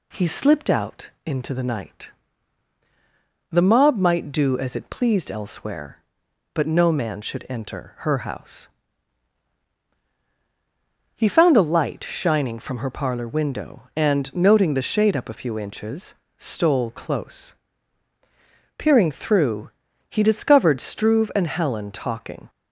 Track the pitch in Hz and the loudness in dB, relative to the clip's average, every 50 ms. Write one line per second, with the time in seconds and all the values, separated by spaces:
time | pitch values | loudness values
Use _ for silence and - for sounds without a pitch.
0 | _ _ - - 180 160 - - - 277 302 302 - - 156 113 101 101 _ - | _ _ -4 -2 -2 -2 -2 2 4 4 4 4 2 0 0 0 0 -6 _ -16
1 | - - _ _ _ 165 139 131 120 - 135 123 123 127 117 104 92 - _ _ | -20 -20 _ _ _ -6 -4 -4 -4 -4 -4 -4 -2 -4 -4 -6 -8 -12 _ _
2 | - - _ _ _ _ _ _ _ _ _ _ _ _ _ _ _ _ _ _ | -16 -18 _ _ _ _ _ _ _ _ _ _ _ _ _ _ _ _ _ _
3 | _ _ _ _ _ _ _ _ _ _ 165 170 180 190 220 254 277 302 262 202 | _ _ _ _ _ _ _ _ _ _ 0 2 4 4 6 6 6 4 4 2
4 | 185 175 170 175 - 147 135 156 143 135 131 - 135 131 - 151 - _ - - | 2 2 2 0 -4 -4 -2 0 0 0 0 0 -2 -4 -6 -6 -8 _ -6 -2
5 | 247 240 220 190 - - 90 107 104 110 - - - 107 95 80 73 71 - _ | 0 2 2 0 -2 -4 -8 -8 -8 -10 -12 -10 -8 -8 -8 -8 -10 -12 -16 _
6 | _ _ _ _ _ _ _ _ _ _ _ 165 147 160 156 175 175 170 160 143 | _ _ _ _ _ _ _ _ _ _ _ -4 -2 0 2 2 2 2 2 0
7 | 120 113 98 101 107 - - 123 - - 127 117 107 - 107 87 60 - _ - | -2 -4 -6 -8 -8 -8 -10 -10 -8 -6 -8 -8 -6 -8 -10 -10 -12 -14 _ -6
8 | - 156 143 123 - 98 65 - - - - - - _ _ _ _ _ _ _ | -2 -2 -2 -2 -2 -8 -10 -10 -12 -18 -18 -18 -18 _ _ _ _ _ _ _
9 | _ _ _ _ _ _ _ _ _ _ _ _ _ _ _ _ _ _ _ _ | _ _ _ _ _ _ _ _ _ _ _ _ _ _ _ _ _ _ _ _
10 | _ _ _ _ _ _ _ _ _ _ _ _ _ _ _ _ _ _ _ _ | _ _ _ _ _ _ _ _ _ _ _ _ _ _ _ _ _ _ _ _
11 | _ _ _ _ 220 202 - 220 339 359 302 - 175 147 165 170 139 101 - - | _ _ _ _ 0 4 6 6 6 8 6 6 4 4 2 0 0 -2 -6 -10
12 | - - - - - 175 156 151 139 123 113 113 - - 127 113 127 131 - - | -10 -10 -8 -2 0 0 0 2 0 -2 -6 -8 -8 -8 -6 -4 -6 -6 -6 -4
13 | 139 131 123 120 120 117 127 156 151 143 127 113 85 58 - - - _ _ 156 | -4 -4 -4 -4 -6 -4 -2 -2 -2 -2 -2 -6 -8 -10 -14 -18 -20 _ _ 0
14 | 156 147 143 143 135 - - 180 175 196 214 214 196 160 139 131 127 - - 208 | 0 2 2 0 -2 -4 -2 2 4 6 6 6 4 2 0 -2 -2 -2 0 0
15 | 214 214 156 131 - - 110 - - 123 110 110 104 101 - - - 107 127 180 | 0 2 0 -2 -6 -8 -12 -8 -6 -6 -4 -4 -6 -8 -10 -10 -10 -8 -10 -10
16 | - - - _ _ _ _ _ - - - - 170 160 139 131 120 117 - - | -12 -16 -20 _ _ _ _ _ -10 -10 -2 0 2 2 2 2 0 -2 -6 -12
17 | - - 147 113 - - - - - - _ _ _ _ _ _ _ _ _ _ | -6 -4 -4 -4 -4 -8 -14 -16 -16 -16 _ _ _ _ _ _ _ _ _ _
18 | _ _ _ _ _ _ _ _ _ _ _ _ _ _ _ - - 311 294 247 | _ _ _ _ _ _ _ _ _ _ _ _ _ _ _ -2 2 4 6 6
19 | 185 156 139 - - - 220 190 151 120 107 107 107 - _ _ _ _ _ _ | 6 4 -2 -6 -2 2 2 2 4 2 0 -4 -8 -14 _ _ _ _ _ _
20 | _ _ - 214 208 214 214 - - - 285 269 202 170 139 131 - - - - | _ _ -2 2 2 2 2 0 4 6 6 6 6 4 2 2 -2 -10 -6 0
21 | 214 220 226 220 220 208 - 208 180 151 - 175 170 143 117 107 104 104 - - | 2 2 4 2 0 0 0 -2 -2 -2 -2 -2 -2 -2 -2 -4 -6 -8 -10 -6
22 | - 131 113 117 _ - - - - 120 _ _ _ _ | -6 -4 -6 -4 _ -12 -12 -12 -14 -20 _ _ _ _